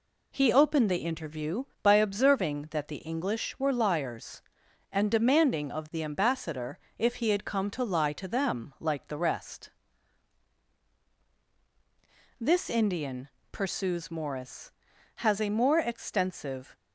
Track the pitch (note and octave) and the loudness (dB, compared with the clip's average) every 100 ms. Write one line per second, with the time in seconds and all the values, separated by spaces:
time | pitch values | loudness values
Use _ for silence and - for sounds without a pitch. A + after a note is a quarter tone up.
0 | _ _ _ - C4+ A3+ D4 D4+ G#3+ F3+ | _ _ _ 0 4 6 6 4 2 2
1 | E3 D#3+ D#3 D#3 D3+ G3 C4+ _ G3+ G#3 | -2 -4 -6 -4 -4 -4 -6 _ 4 6
2 | G#3 G3 C4+ C4 E3 D3 D3+ D#3 - D3 | 4 2 4 4 2 -2 -4 -6 -4 -8
3 | D#3 E3 F3+ A3 - - C#4 B3 G#3+ E3 | -4 -4 -2 -4 -6 -2 -2 2 2 2
4 | C3 A2+ - - _ _ _ _ _ G3 | -2 -6 -12 -18 _ _ _ _ _ 0
5 | G#3 A3 A#3 D4 D4+ D#3+ D3 D#3 D3+ E3 | 2 2 4 4 4 2 -2 -6 -6 -4
6 | D#3 D3 A3 C4 - B2+ B2 - _ - | -4 0 0 0 -4 -4 -6 -8 _ -2
7 | A#3 - A3+ G3+ - G3+ G3+ - A#3 F3 | -2 0 0 0 -2 -2 -2 -2 -2 0
8 | D3+ D3+ F#3 A#3 C#4 B2 C3 _ D#3 D3 | 0 -2 -4 -2 0 -2 -6 _ -2 -2
9 | - D3 E3+ A2+ - - - _ _ _ | -4 -2 0 -2 -6 -18 -20 _ _ _
10 | _ _ _ _ _ _ _ _ _ _ | _ _ _ _ _ _ _ _ _ _
11 | _ _ _ _ _ _ _ _ _ _ | _ _ _ _ _ _ _ _ _ _
12 | _ _ _ _ A3+ F4 - A#3 G#3+ F3 | _ _ _ _ 2 2 2 2 2 0
13 | C#3 B2+ C#3 _ _ - G3 - F#3 F3 | -2 -6 -10 _ _ -6 -4 -2 -2 -2
14 | - E3 D3+ C3+ B2+ - - _ _ _ | -4 -6 -4 -4 -8 -14 -20 _ _ _
15 | _ - A3+ G3+ G#3 G#3+ B3+ D#4+ A#3 - | _ -2 0 2 0 2 2 2 0 -6
16 | - G3+ F#3 - C#3+ C3 B2 - _ | -4 -2 -2 -4 -6 -6 -10 -20 _